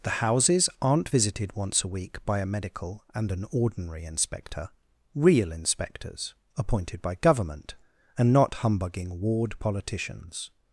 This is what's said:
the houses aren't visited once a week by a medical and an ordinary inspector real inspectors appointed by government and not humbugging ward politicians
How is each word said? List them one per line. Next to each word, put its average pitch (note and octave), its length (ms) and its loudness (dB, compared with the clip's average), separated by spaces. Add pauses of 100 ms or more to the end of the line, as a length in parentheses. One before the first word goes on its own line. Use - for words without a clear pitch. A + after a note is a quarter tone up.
the - 180 -2
houses C3 480 4 (120)
aren't C#3+ 280 2
visited G#2+ 500 0
once G2 260 -2
a F#2+ 60 -6
week F#2 360 -8
by G2+ 140 2
a F#2+ 80 -2
medical G2 560 -6 (100)
and A2 180 -2
an F#2 200 -4
ordinary F2 540 -2
inspector - 640 -6 (460)
real C#3+ 360 6
inspectors - 840 -6 (220)
appointed F#2 460 -2
by F2+ 120 -2
government F#2+ 600 2 (420)
and A#2+ 160 6
not C#3 220 6
humbugging F2+ 680 -2
ward A2+ 380 0
politicians G2+ 920 -6 (220)